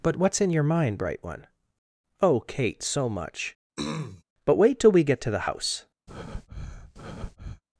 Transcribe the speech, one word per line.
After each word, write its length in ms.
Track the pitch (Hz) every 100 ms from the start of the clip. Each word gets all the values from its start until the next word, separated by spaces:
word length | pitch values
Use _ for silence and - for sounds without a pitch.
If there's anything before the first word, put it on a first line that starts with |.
But 120 | 165
what's 260 | 160 190 -
in 80 | 196
your 140 | 160
mind, 340 | 147 165 139 101
bright 260 | 90 -
one?" 240 | 85 - - _ _ _ _ _ _ _
"Oh, 200 | 190 123
Kate, 420 | - - 113 -
so 260 | - 147 123
much! 480 | 98 80 - - - _ - 151 156 127 92 _ _
But 120 | - -
wait 220 | 220 269
till 120 | 220
we 120 | 180
get 180 | 143 127
to 100 | -
the 160 | 101 -
house. 380 | - - - _ _ - - - - _ - - - - - - - - - - - _